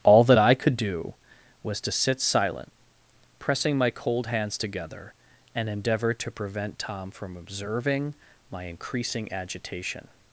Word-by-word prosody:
All 110 +3 +11
that 125 -1 +9
I 125 +4 +8
could 130 -1 +1
do 100 -8 -3 0.5
was - - -4
to - - -3
sit 130 0 +2
silent, - - +2 0.7
pressing 140 +1 +1
my 125 -2 +3
cold 120 +1 -3
hands 110 -3 -2
together, 95 -7 -7 0.4
and 110 -1 -2
endeavor 110 +2 0
to 120 - -6
prevent 105 -1 -7
Tom 95 -3 -7
from 95 -4 -11
observing 115 - -3 0.4
my 90 -2 -9
increasing 110 +5 -5
agitation. 90 -1 -7
110 Hz, 140 wpm, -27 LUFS, 95-120 Hz, 0.7 s, All